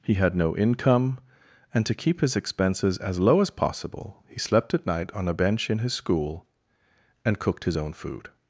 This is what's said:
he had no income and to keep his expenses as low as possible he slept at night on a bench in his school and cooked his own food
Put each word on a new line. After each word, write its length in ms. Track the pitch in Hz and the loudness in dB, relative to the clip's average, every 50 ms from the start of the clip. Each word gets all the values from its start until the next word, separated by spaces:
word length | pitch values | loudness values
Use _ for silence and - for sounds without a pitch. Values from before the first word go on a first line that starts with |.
| _ | _
he 120 | - 110 | 0 2
had 200 | 95 98 90 87 | 4 4 2 2
no 200 | 87 82 80 - | 2 0 0 2
income 640 | - 104 117 120 - - 135 123 123 127 131 131 - _ _ _ _ _ _ - _ _ _ - | 2 2 2 0 2 4 4 4 4 2 0 -4 -6 _ _ _ _ _ _ -20 _ _ _ -2
and 120 | 120 110 | -2 0
to 80 | - 113 | 0 -4
keep 280 | - - 165 175 - | 0 0 0 0 2
his 140 | 156 135 - | 0 0 0
expenses 640 | 104 - - - - 95 95 92 - - 98 90 | -4 -6 -6 -2 0 0 0 0 0 0 -2 0
as 220 | - - 98 92 90 | -2 -4 -4 0 2
low 200 | 92 110 147 190 | 4 4 6 4
as 80 | 202 - | 2 0
possible 760 | - - - - - - - - - - - - - _ _ | 0 -2 -2 -2 -2 -6 -10 -10 -10 -12 -12 -14 -16 _ _
he 120 | _ - | _ -12
slept 360 | - - - 104 113 - - - | -10 -2 2 2 2 2 2 -4
at 120 | 170 - | -2 0
night 260 | 98 85 82 85 - | -2 -2 -2 -4 -6
on 160 | - 104 92 | -6 -4 -2
a 60 | 87 | -2
bench 380 | 85 87 90 95 107 110 - - | 0 2 2 2 2 0 -2 -4
in 100 | 110 110 | -2 -2
his 140 | 117 123 - | -2 -4 -6
school 520 | - - - 92 80 73 76 78 85 _ _ _ _ _ _ _ _ _ _ _ _ _ _ _ _ _ | -6 0 0 0 0 0 -4 -6 -10 _ _ _ _ _ _ _ _ _ _ _ _ _ _ _ _ _
and 140 | 117 107 - | -2 0 0
cooked 260 | - 101 87 - - | 0 -2 -2 0 -2
his 120 | 92 80 | -2 -2
own 180 | 80 76 76 73 | -2 -4 -6 -8
food 360 | - - 76 65 50 - - _ _ _ | -10 -10 -10 -10 -10 -14 -18 _ _ _